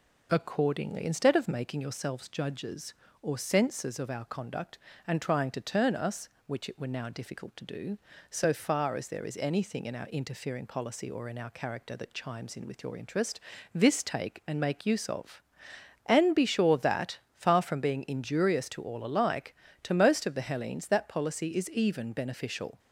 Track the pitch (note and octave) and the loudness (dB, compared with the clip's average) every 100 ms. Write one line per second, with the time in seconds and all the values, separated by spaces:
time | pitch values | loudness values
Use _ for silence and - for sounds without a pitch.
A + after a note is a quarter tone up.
0 | _ _ _ E3 - - C#3+ D3 - - | _ _ _ 2 2 0 2 0 -4 -4
1 | E3 D#3+ C4 D#4+ B3+ B2+ B2 D3+ C#3 - | -4 4 4 4 2 -4 -4 -4 -6 -4
2 | C#3+ B2+ - - C#3+ C#3 A#2 - - - | -4 -6 -6 -4 -4 -4 -8 -8 -12 -16
3 | - _ G3+ C3+ - F#3+ B3+ - C3+ A#2+ | -20 _ -4 -4 4 4 4 0 -6 -6
4 | B2+ A#2+ A#2 - A#2 - F3 - - - | -6 -6 -6 -8 -6 -6 -8 -12 -20 -14
5 | - D#3+ - D3+ C3 B2+ - G3+ B3+ D3 | -2 0 4 2 2 -2 0 2 2 2
6 | F3 - - _ - C#3 - - C3 B2+ | -2 -2 -12 _ -6 -6 -6 -6 -4 -4
7 | A#2 A2+ A#2+ - - - - - D#3 G#3 | -4 -8 -10 -10 -12 -12 -10 -8 -6 -6
8 | _ - - - E3 D3 - D3 C#3+ A#2 | _ -20 -12 2 2 2 0 0 0 -2
9 | - - - - C#3+ F3+ F#3 - - B2 | -4 -8 -8 -4 0 0 0 -6 -6 -8
10 | B2 D3 C3 B2+ C#3+ B2 A#2+ B2+ A#2 - | -6 -6 -6 -6 -6 -6 -6 -6 -6 -8
11 | B2+ - A#2+ A#2+ A#2 - C3 A#2+ - A#2+ | -8 -6 -6 -8 -10 -6 -6 -6 -8 -10
12 | A#2 - - A#2 A#2+ - - B2+ B2 A#2 | -8 -10 -8 -8 -10 -10 -12 -10 -10 -10
13 | A#2+ F#3+ A#3 - - - - E3 A#3 - | -6 -2 -2 -6 -14 -18 -8 6 6 6
14 | - B2 F#2+ - - D3+ D3 C#3+ G#3 A3 | -4 -4 -6 -8 -6 0 0 0 0 0
15 | - - - - _ _ - - - _ | 0 -6 -8 -20 _ _ -20 -18 -20 _
16 | - A#3+ F4+ D#4+ B3+ - E3+ D3 C3+ F#2+ | 4 6 8 6 4 6 6 6 4 2
17 | E3+ - _ _ - F3 - C#3+ C#3+ C3+ | -2 -10 _ _ 4 4 4 0 0 -2
18 | - C3+ B2 D3 F#3+ D#3 - - - A#2 | -4 -4 0 2 4 2 -2 -8 -8 -6
19 | A#2 D#3+ A3+ - - _ - _ - F3+ | -2 0 2 0 -6 _ -20 _ 0 8
20 | A3 D#4 F3+ C#3 B2+ C3 A#2+ C3+ - G3+ | 8 8 0 -4 -2 -4 -2 -6 2 2
21 | - - D3+ - E3 F3 F#3 A3 A3 D3+ | 2 -2 -2 -2 -2 -2 -2 0 0 0
22 | A#2 A2+ B2+ B2+ B2+ - F#2 - _ | -6 -4 -4 -4 -6 -6 -8 -10 _